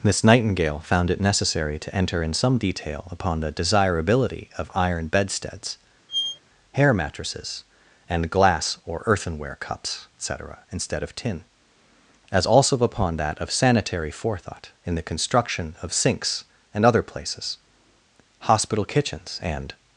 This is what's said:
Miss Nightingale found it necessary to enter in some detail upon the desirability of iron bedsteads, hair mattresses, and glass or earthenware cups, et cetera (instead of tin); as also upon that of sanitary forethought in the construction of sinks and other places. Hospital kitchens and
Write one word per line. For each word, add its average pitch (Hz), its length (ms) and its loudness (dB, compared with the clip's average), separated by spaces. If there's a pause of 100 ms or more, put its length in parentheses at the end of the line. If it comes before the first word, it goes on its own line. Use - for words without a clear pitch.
Miss 104 200 2
Nightingale 98 560 4
found 90 320 2
it 82 100 0
necessary 82 560 0
to - 180 -10
enter 90 280 0
in 80 100 -2
some 127 240 2
detail 85 540 -4
upon 85 300 -2
the 78 100 -2
desirability 92 1040 0
of 85 160 -6
iron 87 340 0
bedsteads, - 680 -2 (960)
hair 139 200 4
mattresses, - 720 -6 (440)
and 85 220 0
glass 92 560 4
or 85 220 -8
earthenware 78 520 -2
cups, - 560 -10
et - 60 -16
cetera - 380 -8 (120)
(instead 87 320 -4
of - 120 -10
tin); 90 280 -6 (880)
as 92 140 2
also 127 320 4
upon 110 400 0
that 78 220 -4
of 82 100 -6
sanitary 92 600 2
forethought - 640 -8 (120)
in 90 80 -2
the 82 80 -2
construction 85 800 -2
of - 100 -8
sinks - 540 -2 (260)
and 104 140 2
other 113 160 8
places. - 560 -10 (840)
Hospital 104 440 2
kitchens - 560 -4
and 71 320 -6 (240)